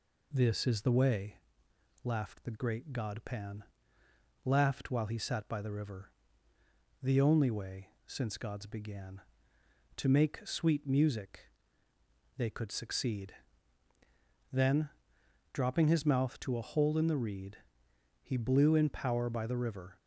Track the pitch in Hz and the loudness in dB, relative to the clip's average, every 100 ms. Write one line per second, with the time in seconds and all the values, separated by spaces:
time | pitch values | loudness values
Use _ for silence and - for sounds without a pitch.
0 | _ _ _ 139 123 107 127 107 131 123 | _ _ _ 0 2 2 -2 0 2 2
1 | 135 107 101 - _ _ _ _ _ _ | 2 0 -6 -14 _ _ _ _ _ _
2 | 120 113 101 - - 110 123 113 160 120 | -4 -4 -6 -10 -12 -4 -4 -4 -6 -6
3 | 107 104 - 117 101 101 - _ _ _ | -6 -8 -8 -8 -8 -10 -14 _ _ _
4 | _ _ _ _ 127 139 139 - - 123 | _ _ _ _ 0 2 2 0 -4 -4
5 | 104 113 - 120 - 107 104 104 101 95 | -2 -4 -4 -6 -4 -6 -6 -6 -8 -10
6 | 98 _ _ _ _ _ _ _ _ _ | -14 _ _ _ _ _ _ _ _ _
7 | 127 135 143 160 135 107 95 95 95 _ | 2 4 6 6 4 0 -6 -10 -14 _
8 | - - 117 - 110 101 101 110 107 101 | -14 -6 -4 -4 -8 -8 -8 -10 -8 -10
9 | 95 95 - _ _ _ _ _ _ - | -10 -14 -18 _ _ _ _ _ _ -2
10 | - 139 151 - - - 165 147 139 139 | 4 4 4 0 -10 0 2 2 2 4
11 | 156 117 98 - - _ _ _ _ _ | 4 0 -8 -18 -20 _ _ _ _ _
12 | _ _ _ - 117 - 110 - 120 - | _ _ _ -4 -4 -2 -6 -6 -6 -4
13 | 123 104 95 - _ _ _ _ _ _ | -2 -4 -8 -16 _ _ _ _ _ _
14 | _ _ _ _ _ 131 131 147 151 _ | _ _ _ _ _ 2 4 2 0 _
15 | _ _ _ _ _ - 127 170 156 165 | _ _ _ _ _ -2 0 4 4 4
16 | 147 127 131 - - 120 113 156 147 156 | 4 2 2 -4 -4 -4 -2 0 2 2
17 | 165 151 113 98 98 - _ _ _ _ | 0 0 -2 -4 -10 -14 _ _ _ _
18 | _ _ _ 127 113 135 147 156 151 - | _ _ _ -4 2 4 6 4 2 0
19 | 131 120 120 117 113 123 120 101 90 - | -2 -2 -2 -4 -4 -2 -4 -6 -14 -16